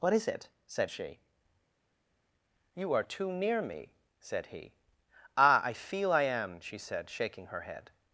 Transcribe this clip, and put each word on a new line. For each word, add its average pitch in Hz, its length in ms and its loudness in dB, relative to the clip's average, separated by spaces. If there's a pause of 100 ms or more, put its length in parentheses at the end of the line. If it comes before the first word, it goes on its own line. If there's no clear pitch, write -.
"What 190 140 4
is 220 120 2
it?" - 220 -6 (160)
said - 240 -2
she. - 320 -10 (1500)
"You 180 200 -2
are 110 100 4
too 190 320 -4
near 208 300 0
me," 82 320 -8 (260)
said - 280 -6
he. - 260 -14 (640)
"Ah, 139 260 8
I 123 80 -2
feel 190 400 -2
I 151 120 4
am," 107 360 -2
she - 180 -12
said, 87 300 -6
shaking 104 380 -6
her 87 160 -8
head. - 300 -12 (220)